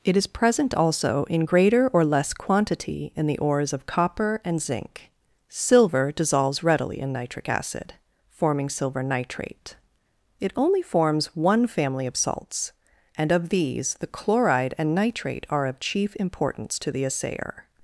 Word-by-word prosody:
It 190 0 +3
is 200 - +3
present 235 +4 +2
also 160 -3 +2
in 165 -1 0
greater 200 +10 +5
or 170 -9 +4
less 145 -1 +1
quantity 170 - -1
in 155 - -1
the 150 - -1
ores 145 -1 0
of 135 -1 -7
copper 215 +5 0
and 165 -3 -2
zinc. - - -7 0.4
Silver 180 - +5
dissolves 145 -3 +1
readily 160 -2 +1
in 135 0 -5
nitric 125 -2 -7
acid, - - -4 0.4
forming 145 -3 0
silver 135 -2 -3
nitrate. 125 -2 -6 0.6
It 195 - -3
only 360 +9 +3
forms 155 - +1
one 205 +9 +4
family 135 - -2
of 125 - -7
salts, - - -2 0.4
and 155 +1 -1
of 170 -1 +2
these 150 -8 -1
the - - -8
chloride 205 - +1
and 155 0 0
nitrate 215 +5 -2
are 145 -2 0
of 130 0 -6
chief 200 0 -2
importance 190 -4 -3
to - - -4
the 135 +1 -3
assayer. 135 0 -5
160 Hz, 155 wpm, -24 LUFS, 140-200 Hz, 0.6 s, greater